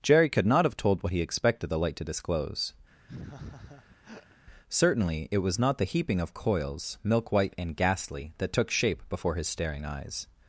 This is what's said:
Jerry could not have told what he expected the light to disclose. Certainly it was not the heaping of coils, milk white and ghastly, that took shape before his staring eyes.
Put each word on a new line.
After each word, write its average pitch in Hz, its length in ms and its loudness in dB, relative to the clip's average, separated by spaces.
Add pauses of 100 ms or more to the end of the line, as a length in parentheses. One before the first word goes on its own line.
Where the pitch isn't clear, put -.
Jerry 156 260 6
could 101 180 2
not 151 180 6
have 123 120 0
told 101 260 2
what 87 80 -2
he 87 100 0
expected 85 480 0
the 80 80 0
light 82 200 0
to - 60 -6
disclose. - 720 -4 (2000)
Certainly 95 640 2
it 104 60 2
was 95 220 0
not 127 180 2
the 98 80 0
heaping 110 340 0
of 85 140 -2
coils, 73 720 -4
milk 113 280 2
white 98 260 4
and 82 200 -6
ghastly, 80 640 0
that 92 120 -2
took - 200 0
shape - 380 0
before 87 260 0
his 80 120 -2
staring 76 380 -4
eyes. 73 420 -8 (220)